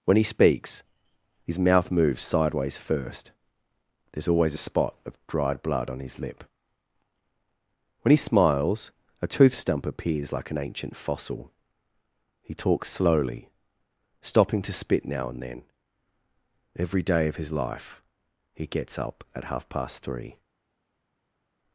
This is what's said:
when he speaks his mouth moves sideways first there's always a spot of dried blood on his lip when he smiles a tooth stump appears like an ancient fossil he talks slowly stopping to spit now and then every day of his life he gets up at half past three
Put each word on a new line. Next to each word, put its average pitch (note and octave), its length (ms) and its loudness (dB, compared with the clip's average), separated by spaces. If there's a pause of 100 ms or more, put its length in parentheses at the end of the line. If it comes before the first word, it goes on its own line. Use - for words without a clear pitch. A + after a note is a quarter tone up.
when G2 120 6
he A2 60 4
speaks - 600 2 (600)
his E2+ 160 -4
mouth F2+ 320 4
moves D#2+ 320 2
sideways D2 520 0
first - 580 -6 (800)
there's D2+ 160 -6
always E2 280 2
a - 140 0
spot - 280 0 (100)
of - 120 -14 (100)
dried C#2 340 -2
blood C2+ 280 -4
on B1+ 100 -8
his C2+ 220 -8
lip - 240 -10 (1600)
when A#2+ 80 4
he D3+ 60 8
smiles F2 760 2 (280)
a F2 60 -2
tooth C3+ 260 6
stump D2 320 -4
appears D2+ 460 -4
like C2 200 -6
an D2+ 60 -4
ancient - 380 -8
fossil C2 560 -6 (920)
he - 140 -12
talks - 340 0
slowly D2 600 2 (720)
stopping G#2 400 2
to F#2+ 120 -2
spit - 300 2
now C2 240 -4
and B1 160 -10
then B1 200 -12 (1120)
every F2+ 260 0
day E2 240 2
of D2+ 80 -2
his D#2 160 -8
life B1+ 500 -6 (520)
he - 140 -10
gets - 300 -4
up - 280 -8 (100)
at - 160 -10
half B1 160 -6
past - 340 -6
three A#1 360 -8 (1400)